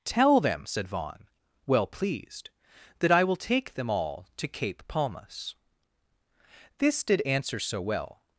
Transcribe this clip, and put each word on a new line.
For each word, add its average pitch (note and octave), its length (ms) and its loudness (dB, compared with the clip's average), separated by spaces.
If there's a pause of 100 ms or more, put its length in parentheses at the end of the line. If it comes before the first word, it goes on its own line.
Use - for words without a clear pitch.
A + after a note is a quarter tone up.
"Tell C#4 340 6
them," G#2+ 260 0
said F#2+ 220 -4
Vaughan, E2+ 400 -6 (380)
well B2 200 4
pleased, - 640 -8 (500)
"that E3+ 120 4
I F3 120 6
will F#3 120 0
take B3+ 380 -4
them A#2+ 160 -4
all E2 360 -4 (100)
to - 120 -8
Cape - 400 -6
Palmas." - 680 -6 (1200)
This C#4+ 260 0
did G3 180 2
answer C3+ 380 -2
so G#2+ 200 -4
well. F#2 420 -4 (160)